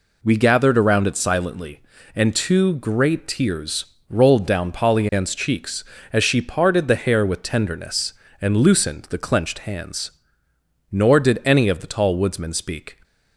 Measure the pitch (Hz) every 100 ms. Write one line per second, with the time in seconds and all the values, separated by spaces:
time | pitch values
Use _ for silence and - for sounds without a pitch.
0 | _ _ 107 110 117 123 135 120 107 101
1 | 98 - - 90 87 - 82 71 _ -
2 | - - 110 - - 185 190 151 113 110
3 | 143 160 - - 123 80 78 - - _
4 | _ 104 131 127 90 92 87 - 117 113
5 | 104 101 92 - - 127 - - - -
6 | - 110 - 123 117 - 180 180 139 113
7 | - 110 101 87 - 120 101 82 85 -
8 | - _ _ _ 101 104 156 196 - 76
9 | - 87 - 110 82 - - 95 - -
10 | - _ _ _ _ _ _ _ _ 98
11 | 107 151 131 113 135 139 107 82 - -
12 | 101 87 98 - 80 80 - 80 - -
13 | _ _ _